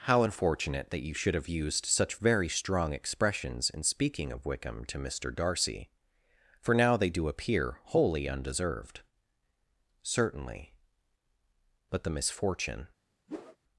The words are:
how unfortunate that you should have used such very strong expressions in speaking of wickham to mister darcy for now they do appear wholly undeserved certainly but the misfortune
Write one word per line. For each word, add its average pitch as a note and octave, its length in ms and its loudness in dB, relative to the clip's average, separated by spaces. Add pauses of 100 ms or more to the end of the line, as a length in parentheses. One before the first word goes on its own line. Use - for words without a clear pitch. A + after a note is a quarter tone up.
how B2 180 6
unfortunate D#2+ 680 0
that C#2+ 140 -4
you D#2 80 -4
should E2+ 220 0
have E2 140 -2
used D2+ 360 -2
such - 380 0
very G#2+ 240 4
strong E2+ 460 0
expressions - 760 -2
in - 140 -6
speaking C#3 480 -2
of - 140 -8
wickham A#1 400 -4
to - 140 -8
mister C2+ 300 -6
darcy E2+ 640 -4 (720)
for A#2+ 120 2
now A#2+ 220 8
they G2+ 140 4
do E2 180 0
appear C#2+ 560 -2
wholly D#2+ 460 2
undeserved C2 720 -4 (1040)
certainly C#2+ 720 -4 (1120)
but - 140 -2
the E2 60 0
misfortune D2 760 -4 (920)